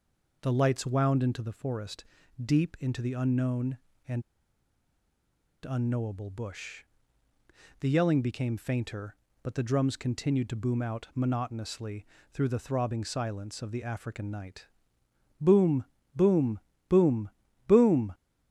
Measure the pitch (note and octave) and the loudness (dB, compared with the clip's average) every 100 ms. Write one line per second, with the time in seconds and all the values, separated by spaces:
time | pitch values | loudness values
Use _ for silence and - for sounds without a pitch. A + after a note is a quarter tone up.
0 | _ _ _ _ C3+ B2 C3+ B2+ B2+ C3+ | _ _ _ _ -2 2 2 0 -2 0
1 | C#3 C3+ B2+ A#2+ A2+ - C#3 A#2 G#2 - | 2 2 0 -2 -8 -8 -6 -6 -8 -14
2 | - _ _ - A#2+ D3 E3+ - C3 A#2+ | -20 _ _ -12 0 2 2 -4 -6 -4
3 | A#2+ B2+ B2+ B2 B2+ B2 B2+ C3 _ _ | -4 -2 0 2 0 -2 -4 -6 _ _
4 | - A#2+ - _ _ _ _ _ _ _ | -8 -8 -8 _ _ _ _ _ _ _
5 | _ _ _ _ _ _ - B2+ A#2+ A#2+ | _ _ _ _ _ _ -6 -2 0 -2
6 | A2+ G2 G2+ G2 G#2+ - - - _ _ | -4 -8 -10 -10 -10 -10 -16 -18 _ _
7 | _ _ _ _ _ _ - _ C3+ D3+ | _ _ _ _ _ _ -20 _ 0 2
8 | F3 D3+ A#2+ - B2 A2+ - B2 A2+ G#2 | 4 2 0 -2 -4 -4 -4 -4 -4 -10
9 | G#2 _ _ _ B2+ B2+ A#2 C3+ C3+ - | -12 _ _ _ -8 -6 -2 0 0 -2
10 | B2+ A#2 C#3+ C3+ A#2 A2 B2 A#2+ A#2 A2+ | -4 -2 0 0 -2 -4 -2 -2 -2 -8
11 | - B2+ B2+ A#2+ B2 A2+ G#2+ - A2 G#2 | -8 -2 0 0 -4 -8 -10 -10 -10 -10
12 | - - _ - C3+ A#2+ - C3 A#2+ A#2 | -14 -20 _ -2 -2 -2 -2 -2 -2 -2
13 | G#2+ C3 A2+ G2+ G#2 - A2 A#2+ A#2 A2+ | -4 -4 -4 -6 -10 -10 -8 -8 -6 -8
14 | A#2 - G2+ G#2 F#2 - - _ _ _ | -8 -8 -8 -8 -10 -16 -20 _ _ _
15 | _ _ _ _ D3+ G3+ F3+ C#3 - _ | _ _ _ _ 6 8 8 2 -2 _
16 | _ C3+ G3 F3+ B2+ G#2+ _ _ _ F#3 | _ 2 4 4 2 -2 _ _ _ 6
17 | E3+ A#2 G#2 _ _ _ - G#3+ A#3 D3+ | 6 2 -4 _ _ _ 6 6 8 4
18 | G#2+ - _ _ _ | 0 -8 _ _ _